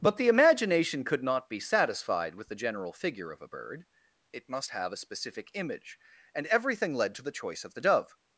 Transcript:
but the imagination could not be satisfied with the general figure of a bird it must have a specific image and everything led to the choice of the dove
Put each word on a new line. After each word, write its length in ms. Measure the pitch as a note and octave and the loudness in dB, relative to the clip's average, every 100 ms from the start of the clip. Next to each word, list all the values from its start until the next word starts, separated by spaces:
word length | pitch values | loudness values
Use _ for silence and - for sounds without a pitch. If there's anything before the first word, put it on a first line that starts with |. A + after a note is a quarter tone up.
but 160 | G3+ G#3 | 4 4
the 100 | A#3+ | 4
imagination 760 | A3+ D#4+ C#4 G#3 E3+ E3 C#3+ | 8 8 6 2 2 2 -2
could 200 | B2+ C#3+ | -2 -2
not 240 | C3 C3 - | 0 -2 -2
be 120 | G#2+ | -10
satisfied 720 | - G#3+ D3 G2+ - F2+ E2 | 0 2 2 0 -2 -2 -2
with 160 | F2 A2+ | -6 -12
the 60 | |
general 360 | G2+ A#2 G#2+ F2+ | -6 -4 -4 -8
figure 400 | - F3+ A2 E2 | -6 -6 -6 -12
of 100 | D2+ | -12
a 60 | C#2+ | -14
bird 380 | C2+ A1+ D#3 - _ _ _ _ | -14 -12 -14 -16 _ _ _ _
it 160 | B2 _ | -18 _
must 220 | C3 - | -8 -6
have 240 | G#2+ F2+ | -6 -6
a 40 | G2 | -6
specific 540 | - G2+ A#2+ A2 - | -10 -10 -10 -10 -10
image 440 | G3+ E3 G2+ - - _ - _ | -8 -6 -8 -12 -20 _ -20 _
and 140 | - F#3+ | -10 0
everything 480 | A3 C4 A3 F#3+ | 0 2 -2 -2
led 220 | C3 G2+ G2+ | 0 0 -2
to 60 | |
the 100 | C3 | -10
choice 320 | - G2 E2 | -8 -8 -8
of 100 | F#2 | -12
the 60 | - | -2
dove 340 | E3 D3+ - _ _ | 4 4 2 _ _